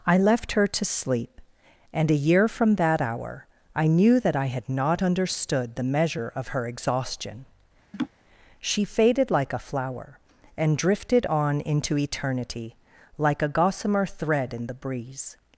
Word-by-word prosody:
I 175 Hz, +1 st, +6 dB
left 215 Hz, +5 st, +3 dB
her 205 Hz, -2 st, +4 dB
to 205 Hz, -, -2 dB
sleep 125 Hz, -9 st, -3 dB, 0.5 s
and 155 Hz, 0 st, +1 dB
a 155 Hz, -, +5 dB
year 170 Hz, +8 st, +5 dB
from 225 Hz, -1 st, +3 dB
that 160 Hz, -4 st, +2 dB
hour 115 Hz, -, -5 dB, 0.3 s
I 155 Hz, -, +1 dB
knew 195 Hz, +11 st, +6 dB
that 190 Hz, -10 st, 0 dB
I 135 Hz, -1 st, 0 dB
had 125 Hz, -2 st, -6 dB
not 145 Hz, +8 st, 0 dB
understood 175 Hz, -9 st, -1 dB
the 130 Hz, -, -4 dB
measure 145 Hz, -2 st, -1 dB
of 130 Hz, -3 st, -7 dB
her 130 Hz, -4 st, -3 dB
exhaustion. 120 Hz, -1 st, -5 dB, 1.1 s
She 210 Hz, -, 0 dB
faded 245 Hz, +6 st, +3 dB
like 135 Hz, -2 st, +1 dB
a 125 Hz, -, -3 dB
flower 130 Hz, 0 st, -7 dB, 0.4 s
and 155 Hz, -2 st, +2 dB
drifted 205 Hz, -, +2 dB
on 150 Hz, -1 st, 0 dB
into 150 Hz, -1 st, -1 dB
eternity 125 Hz, -5 st, -4 dB, 0.4 s
like 150 Hz, 0 st, +1 dB
a 150 Hz, -, +2 dB
gossamer 195 Hz, +5 st, +1 dB
thread 155 Hz, -9 st, -2 dB
in 120 Hz, 0 st, -7 dB
the 130 Hz, -, -8 dB
breeze. 130 Hz, 0 st, -9 dB
150 Hz, 155 wpm, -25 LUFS, 130-185 Hz, 1.1 s, I